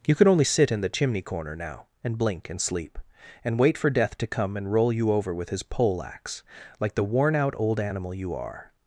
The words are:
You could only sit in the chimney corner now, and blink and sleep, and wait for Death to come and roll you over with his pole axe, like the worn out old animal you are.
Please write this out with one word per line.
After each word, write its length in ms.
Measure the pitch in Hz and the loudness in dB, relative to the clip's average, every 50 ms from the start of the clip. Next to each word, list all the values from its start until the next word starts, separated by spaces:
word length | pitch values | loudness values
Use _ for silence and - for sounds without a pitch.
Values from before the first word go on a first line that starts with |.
| - | 2
You 100 | - 151 | 2 6
could 120 | - 196 | 6 6
only 180 | 196 190 165 139 | 6 8 6 4
sit 280 | - - - 151 - | 2 4 4 4 4
in 80 | 113 104 | 4 -2
the 80 | 98 92 | -2 -2
chimney 340 | - - 147 131 113 98 | 0 0 0 0 0 -2
corner 340 | - - 104 85 78 76 78 | -4 -4 -8 -6 -6 -8 -8
now, 300 | 82 85 78 76 - - _ _ _ | -8 -8 -10 -10 -14 -18 _ _ _
and 160 | - 123 113 110 | -6 -6 -2 0
blink 300 | 113 107 92 - _ - | 0 -2 -2 -4 _ -10
and 120 | 90 90 | -6 -6
sleep, 380 | - - 92 87 78 - _ - - - _ _ - - - - _ | -4 -4 -4 -4 -6 -6 _ -12 -12 -12 _ _ -20 -20 -20 -8 _
and 160 | 120 117 117 | -2 2 4
wait 160 | 127 156 156 | 4 4 4
for 140 | - - 151 | 2 0 2
Death 260 | 127 127 113 - - - | 2 2 0 0 -2 -6
to 80 | 117 | -6
come 300 | - - - 104 95 101 | -4 -2 -2 -2 -2 -2
and 160 | 101 98 98 | -4 -4 0
roll 200 | 104 113 113 120 | 2 4 4 4
you 200 | 117 113 113 110 | 2 2 2 2
over 220 | 104 104 98 95 85 | 2 2 0 -2 -4
with 160 | 85 87 - | -4 -4 -4
his 120 | 101 95 | -6 -6
pole 400 | - _ - - 123 107 92 87 | -6 _ 0 0 2 2 2 -2
axe, 400 | - 53 - - _ - - - _ _ - - - - - _ | -6 -10 -14 -14 _ -12 -12 -12 _ _ -20 -20 -20 -20 -6 _
like 140 | 107 104 _ | -4 -2 _
the 100 | - 104 | -2 -2
worn 320 | 101 113 127 139 156 156 | 0 2 2 2 2 2
out 180 | 147 143 139 - | 2 0 0 -2
old 240 | - 110 110 113 107 | -2 0 0 0 0
animal 340 | 104 104 98 98 90 90 92 | -2 -4 -4 -6 -6 -6 -6
you 200 | 95 92 87 80 | -6 -4 -4 -4
are. 380 | 65 60 57 55 - - - _ _ _ | -4 -6 -8 -10 -12 -16 -20 _ _ _